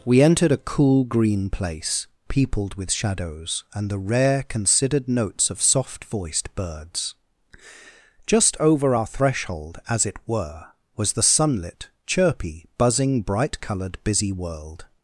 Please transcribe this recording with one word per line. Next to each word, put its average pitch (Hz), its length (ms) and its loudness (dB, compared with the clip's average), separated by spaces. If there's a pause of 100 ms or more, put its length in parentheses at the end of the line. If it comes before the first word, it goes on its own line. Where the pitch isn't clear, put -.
We 123 200 6
entered 165 280 6
a 131 60 4
cool 135 460 4
green 107 480 2
place, - 560 -6 (200)
peopled 110 460 0
with 98 180 -8
shadows 85 720 -6 (120)
and 101 160 -4
the 101 80 -4
rare, 127 420 2
considered 127 680 0
notes 120 440 0
of 98 100 -6
soft - 440 0
voiced - 500 -6
birds. 82 580 -8 (1120)
Just - 340 2
over 143 360 4
our 110 120 0
threshold, 90 720 -2 (100)
as 117 160 0
it 98 100 -6 (100)
were, 82 420 -6 (280)
was 107 180 -2
the 113 80 -2
sunlit, 113 680 0 (160)
chirpy, 127 600 0 (120)
buzzing, 127 440 2
bright 104 380 -2
coloured, 92 460 -6
busy 101 260 0
world. 80 540 -10 (180)